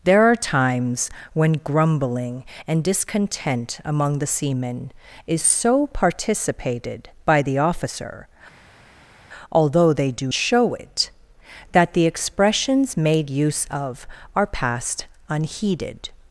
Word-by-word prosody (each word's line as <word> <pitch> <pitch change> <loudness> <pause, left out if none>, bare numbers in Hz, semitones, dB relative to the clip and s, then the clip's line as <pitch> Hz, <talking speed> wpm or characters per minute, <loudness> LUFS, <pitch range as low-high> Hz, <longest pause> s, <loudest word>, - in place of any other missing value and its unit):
There 195 +4 +7
are 235 +1 +7
times 125 - 0 0.2
when 160 -2 +2
grumbling 135 -5 0 0.2
and 160 +1 0
discontent 185 - -2
among 145 -1 0
the 150 - -3
seamen 130 -2 -3 0.4
is 165 -1 -1
so 265 +5 +5
participated 130 - -3
by 155 -3 +4
the 135 0 -1
officer, 165 +4 -3 1.3
although 160 +1 +5
they 140 -2 -1
do 130 +1 -5
show 240 -1 +3
it, - - -2 0.6
that 175 -1 +5
the 170 -2 +4
expressions 210 - +1
made 155 -2 +2
use 145 +2 0
of 140 -2 -7 0.3
are 200 - +3
passed 120 -9 -4 0.2
unheeded. 155 +5 -4
155 Hz, 110 wpm, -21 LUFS, 135-180 Hz, 1.3 s, There